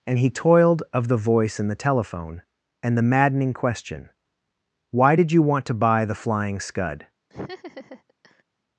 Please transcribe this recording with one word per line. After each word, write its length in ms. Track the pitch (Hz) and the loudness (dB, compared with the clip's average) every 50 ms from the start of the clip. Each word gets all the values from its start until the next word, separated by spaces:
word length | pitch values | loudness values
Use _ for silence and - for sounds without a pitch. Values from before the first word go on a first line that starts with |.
| _ | _
And 120 | - 127 123 | -2 0 0
he 100 | 127 131 | 0 0
toiled 540 | - - - 165 170 170 170 170 170 160 - _ - | -2 0 2 4 6 6 6 4 2 0 -2 _ -4
of 140 | 127 117 | -4 0
the 100 | 120 127 | 0 0
voice 420 | 113 104 117 113 113 110 107 - - | 0 2 2 2 2 2 0 -4 -4
in 80 | 104 | -4
the 80 | 104 104 | -4 -6
telephone, 680 | - - 143 139 123 107 - - 87 85 80 82 87 _ _ _ _ _ _ _ _ | -4 -2 -2 0 0 -2 -4 -8 -12 -10 -12 -14 -16 _ _ _ _ _ _ _ _
and 160 | - 120 120 | -4 -2 0
the 60 | 117 117 | 2 2
maddening 500 | 120 127 135 139 139 135 135 135 131 123 | 2 4 4 2 2 2 0 -2 -2 -4
question: 560 | - - 127 117 - - - 80 71 67 - _ _ _ _ _ _ _ _ _ _ _ _ _ _ _ _ | -2 -2 -4 -4 -4 -10 -14 -14 -14 -14 -20 _ _ _ _ _ _ _ _ _ _ _ _ _ _ _ _
"Why 260 | - 120 127 139 160 | 0 2 4 4 4
did 160 | 160 180 151 | 4 2 2
you 120 | 165 170 | 4 2
want 240 | 156 147 143 139 127 | 4 4 0 -2 -2
to 80 | - 123 | -4 -2
buy 320 | 107 117 113 113 113 110 | 0 2 2 2 2 0
the 80 | 104 107 | -2 -6
Flying 480 | - - 117 110 104 104 101 98 95 | -6 -4 -4 -4 -2 -4 -4 -6 -8
Scud?" 440 | - - _ 104 92 80 73 76 - _ _ _ _ _ _ - - - 370 - - 311 _ 277 - _ 262 _ _ _ _ _ _ _ _ _ _ _ _ _ _ _ _ | -10 -10 _ -6 -6 -6 -6 -10 -16 _ _ _ _ _ _ -14 -14 -14 -14 -16 -18 -18 _ -18 -20 _ -20 _ _ _ _ _ _ _ _ _ _ _ _ _ _ _ _